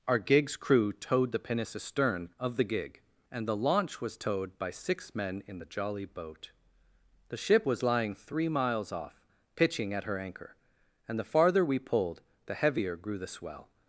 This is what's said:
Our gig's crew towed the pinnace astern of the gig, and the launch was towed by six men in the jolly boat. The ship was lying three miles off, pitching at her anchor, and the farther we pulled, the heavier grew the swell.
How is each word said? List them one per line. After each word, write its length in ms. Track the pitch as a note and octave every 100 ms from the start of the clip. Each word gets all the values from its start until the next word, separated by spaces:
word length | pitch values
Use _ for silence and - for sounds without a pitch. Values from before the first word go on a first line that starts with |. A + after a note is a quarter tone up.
| -
Our 100 | B2
gig's 400 | F#2+ C#3+ C#3+ -
crew 360 | - C3 G#2
towed 380 | - - C3 B2+
the 80 | A2
pinnace 360 | - A#2 A2
astern 580 | G#2 - - C3 F2+ E2+ _
of 180 | B2+ A#2+
the 60 |
gig, 380 | G#2 G#2+ C#2+ - _ _ _
and 160 | B2 A2
the 80 |
launch 460 | G#2+ B2+ F#3+ G3 -
was 160 | A#2 -
towed 400 | - G2 F#2+ -
by 140 | F#2
six 420 | - - F3+ -
men 300 | G#2+ G2 G2
in 140 | - F#2
the 80 |
jolly 400 | D#2+ - G2+ G2+
boat. 480 | G2 F2+ E2 D#2 - _ _ _ _ _ _ _ _
The 80 | A2+
ship 320 | - A3
was 180 | A3 A#2+
lying 320 | B2 A#2+ A2
three 340 | G2 - D3+ E3
miles 420 | D3 B2+ A2+ G2+
off, 340 | F2+ D#2 _ _ _ _
pitching 380 | - E3 - G2+
at 120 | G2+
her 140 | G#2+ F#2+
anchor, 380 | F#2+ - - _ _ _ _ _ -
and 100 | A2+
the 140 | A2
farther 340 | D#3 F3 F#3
we 140 | E3+ C3
pulled, 440 | - A2+ F2+ E2 _ _ -
the 80 |
heavier 420 | G#2+ D3+ A#2+ F#2+ E2+
grew 220 | G2+ G2+
the 100 | F2+
swell. 400 | - E2+ D2 - _